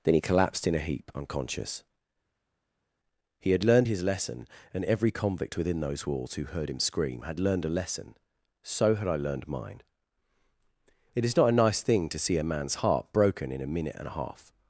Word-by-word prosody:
Then - - +5
he 80 - +5
collapsed 95 0 +2
in 85 - +2
a - - +1
heap, 75 -4 -6
unconscious. 70 -2 -6 1.5
He 95 - -1
had 95 +1 +3
learned 120 +2 +7
his 105 -6 -1
lesson, 90 -11 -2 0.3
and 90 0 -3
every 110 +1 +2
convict 100 -5 -3
within 85 -1 -1
those 70 -2 -4
walls 65 -4 -4
who 75 - -5
heard 80 -3 -5
him 65 -2 -7
scream - - 0
had 80 +3 -7
learned 95 -3 +1
a - - -2
lesson. 90 +2 -4 0.5
So 110 0 +3
had 105 -3 -4
I 80 - +1
learned 70 -3 -4
mine. - - -8 1.3
It 120 -1 +1
is 120 - 0
not 120 - +7
a 120 0 +6
nice 110 -3 +4
thing 100 -10 +2
to 75 - -5
see 90 -3 +2
a 75 - -1
man's 75 -4 -2
heart - - +1
broken 100 -10 +3
in 65 0 -6
a 65 - -6
minute 80 -1 -4
and - - -10
a - - -9
half. - - -9
85 Hz, 200 wpm, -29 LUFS, 70-100 Hz, 1.5 s, learned